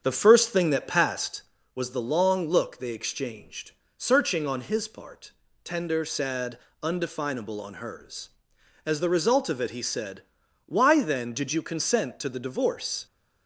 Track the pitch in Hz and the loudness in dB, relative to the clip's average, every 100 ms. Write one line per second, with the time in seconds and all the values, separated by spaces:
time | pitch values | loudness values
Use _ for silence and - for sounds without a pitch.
0 | - - 208 226 - 190 170 135 - 175 | -2 6 10 10 8 2 2 0 2 2
1 | 139 98 - - _ _ _ - 127 127 | 2 0 -8 -10 _ _ _ -8 -4 -4
2 | 117 160 190 190 156 170 110 - 123 110 | 0 2 2 2 2 2 2 -6 -8 -6
3 | - - 127 110 - - - _ _ _ | -8 -6 -8 -8 -16 -16 -18 _ _ _
4 | - 269 269 175 147 131 113 214 208 - | 2 2 4 -2 -2 -4 -2 -4 -4 -14
5 | - - - _ _ _ - 175 175 160 | -16 -18 -20 _ _ _ -8 -6 -2 -2
6 | 151 - 139 127 123 120 _ _ 156 180 | -2 -4 -2 -2 -4 -8 _ _ -4 -2
7 | 165 - 147 127 107 104 101 104 117 80 | -4 -4 -4 -4 -6 -8 -8 -10 -10 -12
8 | 73 - - _ _ _ _ _ 156 151 | -14 -16 -16 _ _ _ _ _ -4 0
9 | 170 175 165 262 262 127 117 120 113 127 | 2 2 4 2 2 -2 -2 -4 -6 -6
10 | 104 95 _ _ _ _ _ 180 262 311 | -8 -12 _ _ _ _ _ 2 6 6
11 | 170 131 120 117 139 156 - 165 - 233 | 4 -2 -2 -4 -2 -4 -4 -6 0 0
12 | 139 - 139 127 127 139 254 - - - | 0 -6 -6 -6 -6 0 -2 -2 -8 -10
13 | - _ _ _ | -12 _ _ _